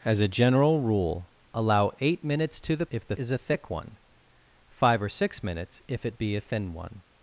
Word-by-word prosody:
As 110 -2 +2
a 105 - +5
general 130 +9 +5
rule 90 - 0 0.2
allow 105 -3 +3
eight 155 +5 +1
minutes 150 +1 -1
to 160 - 0
the 170 +2 -2
if 115 - -6
the - - -3
is 130 -2 -4
a 130 - +1
thick - - -3
one, - - -8 0.7
five 115 -3 +4
or 105 - -2
six 200 - -1
minutes 85 0 -7
if 120 -3 -6
it 115 0 -5
be 105 -2 -2
a 105 - -2
thin 100 -4 -5
one. 90 +5 -13
115 Hz, 210 wpm, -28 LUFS, 100-135 Hz, 0.7 s, a